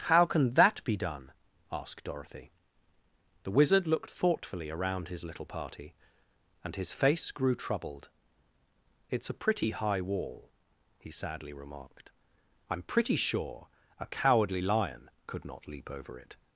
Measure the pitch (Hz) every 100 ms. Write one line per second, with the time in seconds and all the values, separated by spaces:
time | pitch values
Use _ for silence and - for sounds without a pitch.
0 | - 165 170 160 127 127 196 - - 104
1 | 90 73 65 _ _ _ _ 78 - -
2 | - 73 71 71 64 _ _ _ _ _
3 | _ _ _ _ - 110 147 196 165 160
4 | - - 180 170 - 90 76 80 92 92
5 | 85 87 85 - 78 82 73 - 73 _
6 | _ _ _ _ _ _ 90 85 92 -
7 | 135 165 - - 131 123 - 101 80 71
8 | 69 _ _ _ _ _ _ _ _ _
9 | _ 120 - 120 - 220 113 - 107 98
10 | 92 98 69 62 - _ _ _ _ _
11 | 82 - 85 76 76 71 71 71 67 -
12 | - _ _ _ _ _ _ 87 - -
13 | 233 156 - 104 73 57 - _ _ _
14 | 82 - 139 120 101 92 92 110 87 58
15 | 60 _ - 90 76 65 - 71 - 69
16 | 67 64 - - _